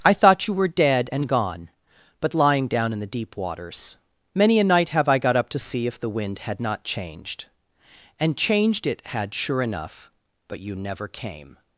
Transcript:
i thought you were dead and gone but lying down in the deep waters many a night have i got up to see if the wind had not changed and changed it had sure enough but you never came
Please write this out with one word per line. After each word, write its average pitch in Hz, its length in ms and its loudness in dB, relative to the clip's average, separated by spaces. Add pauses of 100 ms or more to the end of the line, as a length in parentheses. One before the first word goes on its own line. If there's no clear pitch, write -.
i 190 120 6
thought 190 320 6
you 214 60 -4
were 190 140 0
dead 139 440 2
and 139 160 -2
gone 92 420 -2 (520)
but 156 120 -2
lying 143 340 4
down 113 260 0
in 107 60 -6
the 104 80 -6
deep 110 280 -8
waters 85 640 -8 (360)
many 214 260 4
a 208 40 4
night 175 260 4
have 147 200 2
i 135 100 4
got 123 160 2
up 120 140 2
to 143 100 -4
see 120 280 -4
if 120 120 -6
the 117 100 -4
wind 104 300 -4
had 101 200 -6
not 107 260 -4
changed - 640 -10 (720)
and 156 180 0
changed 214 500 2
it 127 200 -4
had 107 280 -4
sure 131 260 -2
enough 98 500 -6 (360)
but - 140 -10
you 98 140 -8
never 98 320 -6
came 73 520 -12 (200)